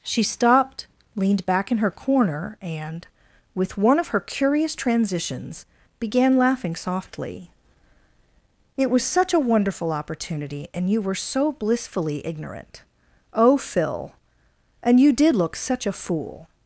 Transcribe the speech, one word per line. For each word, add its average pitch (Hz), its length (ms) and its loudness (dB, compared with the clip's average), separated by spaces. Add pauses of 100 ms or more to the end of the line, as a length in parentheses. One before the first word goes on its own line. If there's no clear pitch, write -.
She - 200 -2
stopped, 254 640 2 (280)
leaned 196 300 0
back 190 260 0
in 240 60 2
her 208 140 0
corner 208 680 -2
and, 160 460 -8 (460)
with 185 240 -2
one 247 220 4
of 330 80 -4
her 202 120 0
curious 294 540 0
transitions, 185 920 -2 (320)
began 247 400 2
laughing 254 380 0
softly. 180 720 -8 (1300)
"It 269 160 2
was 247 100 4
such 359 320 0
a 339 60 4
wonderful 202 520 0
opportunity 147 800 -6
and 180 160 -2
you 214 140 2
were 190 140 -2
so 285 360 -2
blissfully 196 720 -2
ignorant! - 580 -10 (520)
Oh, 254 240 6
Phil, 143 560 -4 (680)
and 247 180 6
you 285 120 8
did 285 240 4
look 175 220 0
such - 300 -6
a 196 60 -2
fool!" - 580 -8 (140)